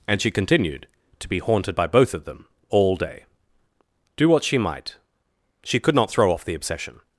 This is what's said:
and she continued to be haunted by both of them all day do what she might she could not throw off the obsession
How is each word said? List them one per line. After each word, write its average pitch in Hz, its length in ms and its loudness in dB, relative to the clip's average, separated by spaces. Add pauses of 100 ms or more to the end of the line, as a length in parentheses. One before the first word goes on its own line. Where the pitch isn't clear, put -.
and 104 140 0
she - 100 0
continued 98 560 -2 (320)
to - 80 -14
be 92 120 -4
haunted 98 380 -2
by 85 120 0
both 123 260 4
of 80 120 -10
them - 200 -16 (240)
all 95 260 2
day 80 280 -8 (920)
do 156 120 2
what 160 160 4
she 139 140 -2
might 82 380 -4 (680)
she - 160 -2
could - 160 0
not 110 140 2
throw 101 220 4
off 82 160 -2
the 87 100 -4
obsession 76 400 -10 (240)